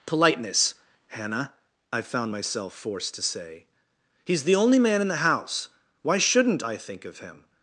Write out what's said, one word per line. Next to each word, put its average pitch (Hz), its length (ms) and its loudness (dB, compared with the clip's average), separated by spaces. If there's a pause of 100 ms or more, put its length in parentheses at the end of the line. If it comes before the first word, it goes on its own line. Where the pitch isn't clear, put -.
"Politeness, 151 680 2 (340)
Hannah," 110 460 -6 (400)
I 117 80 -2
found 113 320 -4
myself 101 420 -6
forced - 420 -8
to - 80 -8
say. 82 440 -8 (580)
"He's 160 200 -2
the 185 100 4
only 240 240 6
man 214 220 4
in 202 80 0
the 170 80 -2
house. 151 520 0 (340)
Why 175 160 2
shouldn't 233 440 4
I 113 140 -4
think - 280 -12
of 87 140 -14
him?" 80 260 -16 (180)